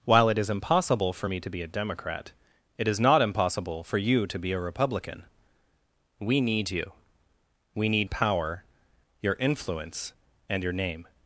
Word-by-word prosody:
While 115 -1 +8
it 110 0 +2
is 105 - -1
impossible 110 - +2
for 100 +2 -5
me 95 -2 -3
to - - -8
be 90 -2 -6
a - - -7
Democrat 105 +5 -5 0.5
it 115 - -2
is 105 0 +1
not 145 +6 +8
impossible 90 -4 0
for 105 - -1
you 115 +2 +3
to 95 - -5
be 90 +2 -3
a 95 - -2
Republican. 100 +3 -3 1.0
We 125 +7 +2
need 110 -6 +1
you. 85 -3 -4 0.8
We 110 0 +1
need 105 -2 +3
power, 95 -4 -1 0.6
your 100 -2 +1
influence, 90 - -3 0.4
and 95 -2 -1
your 90 - -1
name. 90 -3 -4
100 Hz, 165 wpm, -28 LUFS, 90-115 Hz, 1.0 s, While